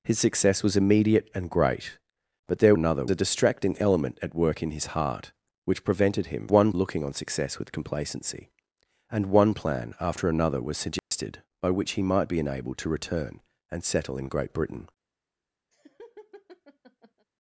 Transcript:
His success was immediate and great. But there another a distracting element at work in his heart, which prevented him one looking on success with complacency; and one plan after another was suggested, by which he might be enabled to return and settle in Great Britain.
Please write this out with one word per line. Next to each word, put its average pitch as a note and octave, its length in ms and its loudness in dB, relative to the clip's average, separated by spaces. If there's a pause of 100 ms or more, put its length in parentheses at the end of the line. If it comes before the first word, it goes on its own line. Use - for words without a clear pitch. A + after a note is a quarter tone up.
His A2+ 140 0
success - 460 2
was G2+ 140 2
immediate G#2 580 4
and F2+ 140 -6
great. C#2+ 480 0 (500)
But F2 120 -2
there G#2+ 160 8
another D#2+ 380 2
a F#2 60 2
distracting - 640 0
element F2+ 420 2
at E2+ 140 -8
work D#2+ 260 0
in D#2+ 80 -4
his D2+ 180 -8
heart, C#2 440 -4 (320)
which - 200 -2
prevented G2 420 2
him A1+ 220 -8
one G#2 300 6
looking F2+ 280 -2
on C#2 100 -6
success - 440 -6
with - 140 -8
complacency; - 760 -8 (600)
and G#2 180 -2
one G2+ 260 6
plan B1 460 -4
after F2 280 -2
another D#2+ 340 2
was C#2+ 160 -6
suggested, - 640 -8 (200)
by F#2 80 0
which F#2 220 0
he G#2 100 -2
might F#2+ 260 2
be E2+ 120 0
enabled C2 380 -4
to - 120 -4
return D2+ 500 -4 (320)
and E2+ 120 -8
settle C2+ 340 -2
in C2+ 100 -8
Great C#2 260 -4
Britain. - 360 -6 (2500)